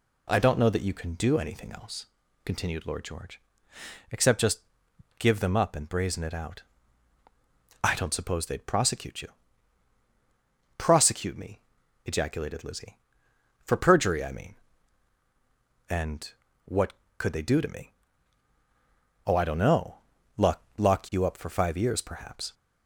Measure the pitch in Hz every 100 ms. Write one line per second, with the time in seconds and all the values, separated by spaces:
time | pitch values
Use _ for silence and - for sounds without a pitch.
0 | _ _ - 110 127 127 117 101 98 -
1 | 87 85 117 151 78 82 - - - -
2 | - _ _ _ - 92 90 80 78 73
3 | - - - - _ _ _ - - -
4 | - - - 113 110 - _ _ _ _
5 | - _ 117 104 95 104 101 76 73 90
6 | 92 87 80 82 80 - _ _ _ _
7 | _ _ _ _ _ _ _ _ - -
8 | 87 - 90 85 - 67 - 101 127 -
9 | - - - _ _ _ _ _ _ _
10 | _ _ _ _ _ _ _ - - 165
11 | - - 98 67 92 107 _ _ _ _
12 | - 87 78 82 78 71 - - - _
13 | _ _ _ _ _ _ - 165 170 180
14 | 104 78 67 67 - - _ _ _ _
15 | _ _ _ _ _ _ _ _ _ 87
16 | 80 76 - _ _ _ - 95 95 -
17 | _ _ - 80 78 147 - - - _
18 | _ _ _ _ _ _ _ _ _ _
19 | _ _ - 87 82 78 117 151 - -
20 | _ _ _ - 95 - _ - 101 95
21 | - 92 92 - 85 - 87 82 123 110
22 | - 85 - - - _ _ _